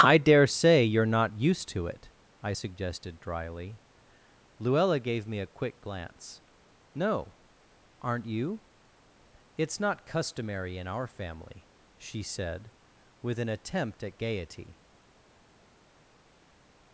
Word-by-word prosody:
"I 145 +5 +11
dare 150 -2 +9
say 165 -3 +8
you're 110 0 +4
not 110 -1 +2
used 165 - +2
to 90 -4 -4
it," 85 - -9 0.3
I 100 0 -3
suggested 90 -4 -7
dryly. 85 +5 -8 0.8
Luella 145 - +3
gave 115 -3 -3
me 105 -3 -5
a 95 - -6
quick 120 -2 -7
glance. 95 -7 -11 0.5
"No, - - -1 0.7
aren't 120 -1 -3
you? 125 - -4 1.0
It's 160 +3 -2
not 205 -1 -1
customary 100 - -4
in 90 0 -9
our 120 +8 -4
family," 85 -9 -13 0.3
she 110 - -9
said 95 +3 -6 0.5
with 120 0 -4
an 120 -2 -2
attempt 110 - -4
at 100 -2 -9
gaiety. 110 -7 -7
110 Hz, 115 wpm, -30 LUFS, 95-130 Hz, 1.0 s, I